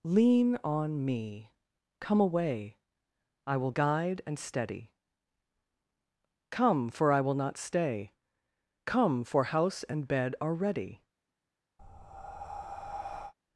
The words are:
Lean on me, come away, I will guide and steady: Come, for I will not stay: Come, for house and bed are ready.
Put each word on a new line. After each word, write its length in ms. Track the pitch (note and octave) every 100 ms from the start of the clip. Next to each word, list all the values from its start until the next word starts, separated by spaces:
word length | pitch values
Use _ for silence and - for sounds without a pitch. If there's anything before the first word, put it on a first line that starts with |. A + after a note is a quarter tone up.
Lean 540 | E3 F#3+ A#3+ A#3+ A#3+ B3
on 420 | D3+ D3+ D3+ D3+
me, 460 | C3 A#2+ A2 G#2 A2 _ _ _ _ _
come 200 | - G#3
away, 580 | G3 E3+ E3 A2+ G#2 - _ _ _ _ _ _
I 100 | -
will 160 | C#3 C3
guide 520 | B2 D3 D3+ F3 F#3
and 140 | - D3
steady: 540 | - C3 G#2+ G2 A2 _ _ _ _ _ _ _ _ _ _ _ _ _ _ _ _
Come, 360 | - B3 D#3 A#2
for 240 | - D3+
I 80 | C#3
will 160 | C3+
not 220 | C#3 C#3 -
stay: 560 | - F3 D#3+ G#2+ G#2+ _ _ _ _ _ _ _ -
Come, 380 | A#3+ G#3+ B2
for 260 | A#2+ D3 B2+
house 320 | D#3+ F3 -
and 240 | - D3+ C3+
bed 300 | C3+ B2+ -
are 140 | D#3
ready. 480 | E3 G3+ D#3+ F#2+ - _ _ _ _ _ _ _ _ - - - - - - - - - - - - - - - _ _